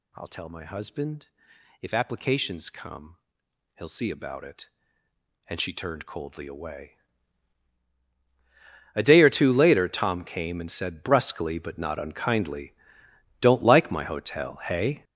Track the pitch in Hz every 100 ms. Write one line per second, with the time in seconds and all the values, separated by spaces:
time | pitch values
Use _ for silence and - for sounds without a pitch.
0 | _ - - - 82 82 - 101 110 -
1 | 147 151 - _ _ _ _ _ 95 113
2 | - 117 - 139 - 85 - - - 73
3 | 78 87 _ _ _ _ _ _ 85 -
4 | 113 73 73 67 69 - - _ _ _
5 | _ _ _ _ _ 85 - - 92 78
6 | - 85 71 - 71 71 82 71 69 _
7 | _ _ _ _ _ _ _ _ _ _
8 | _ _ _ _ _ _ - - _ 107
9 | 110 165 165 - 139 127 165 110 90 -
10 | 101 90 90 - 85 87 82 - 92 82
11 | 123 131 - - 82 82 85 80 80 76
12 | 76 - - 113 82 71 71 _ _ _
13 | _ _ _ _ 123 123 110 143 - 78
14 | 71 76 - 78 67 - - 87 104 -
15 | _